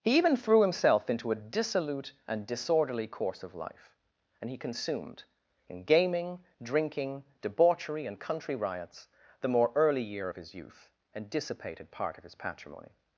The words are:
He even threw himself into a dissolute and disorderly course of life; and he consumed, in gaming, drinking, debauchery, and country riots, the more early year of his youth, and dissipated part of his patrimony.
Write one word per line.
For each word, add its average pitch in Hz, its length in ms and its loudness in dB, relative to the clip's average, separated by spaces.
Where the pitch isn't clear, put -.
He 247 160 4
even 330 180 6
threw 220 260 6
himself 165 480 4
into 117 220 0
a 110 40 4
dissolute 143 760 -4
and 107 200 -4
disorderly 123 600 0
course - 360 -4
of 90 100 -14
life; - 420 -12
and 113 80 -8
he 131 80 -8
consumed, 120 680 -8
in 90 140 -12
gaming, 175 560 2
drinking, 139 640 -2
debauchery, 156 680 2
and 101 120 -10
country 156 360 -4
riots, 92 520 -6
the 135 60 -2
more 120 280 4
early 147 260 4
year 101 280 -6
of 87 100 -6
his 85 180 -14
youth, - 340 -16
and 107 160 -10
dissipated 107 600 -8
part 85 260 -4
of - 60 -20
his 85 120 -20
patrimony. 80 560 -12